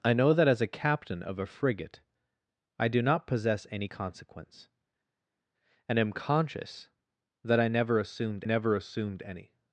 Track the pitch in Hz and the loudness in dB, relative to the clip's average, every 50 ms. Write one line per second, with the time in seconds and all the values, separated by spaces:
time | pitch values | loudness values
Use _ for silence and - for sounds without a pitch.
0 | - 120 117 120 131 147 160 165 160 139 123 110 113 101 - - - 151 147 - | 4 4 4 6 6 6 6 6 6 4 4 4 0 -4 -4 -4 0 0 0 0
1 | - - 92 87 87 90 95 95 95 - - - - 135 110 87 80 73 - - | -4 -10 -10 -8 -8 -8 -6 -6 -6 -8 -4 -2 0 0 0 -2 -8 -14 -14 -20
2 | _ _ _ _ _ _ _ _ _ _ _ _ _ _ _ - 117 117 117 123 | _ _ _ _ _ _ _ _ _ _ _ _ _ _ _ -2 -2 2 2 2
3 | 120 135 147 135 _ - 131 113 107 113 107 101 - - 107 101 101 98 - - | 4 4 2 0 _ -2 -2 0 2 0 0 0 -4 -8 -6 -6 -6 -6 -6 -6
4 | 98 92 - - - _ - 82 76 _ - - - _ _ _ _ _ _ _ | -6 -6 -8 -12 -20 _ -18 -18 -18 _ -20 -20 -20 _ _ _ _ _ _ _
5 | _ _ _ _ _ _ _ _ _ _ _ _ _ _ _ _ _ - 117 113 | _ _ _ _ _ _ _ _ _ _ _ _ _ _ _ _ _ 0 0 2
6 | 110 107 104 - - - 143 156 165 143 - - - - - - - _ _ _ | 2 0 -2 -6 -2 0 0 0 0 -2 -6 -10 -12 -12 -16 -20 -20 _ _ _
7 | _ _ _ _ _ _ _ _ - 113 117 117 117 113 113 117 120 113 120 110 | _ _ _ _ _ _ _ _ -2 2 2 4 4 2 2 0 0 2 2 0
8 | 104 - - - 117 110 104 98 - 107 110 113 107 113 107 98 - - - 117 | 0 -2 -6 -6 -4 -4 -4 -6 -2 -2 -2 0 2 2 0 0 -2 -6 -6 -6
9 | 110 104 98 90 - 98 92 87 92 _ _ _ _ _ | -4 -4 -6 -10 -12 -12 -14 -14 -16 _ _ _ _ _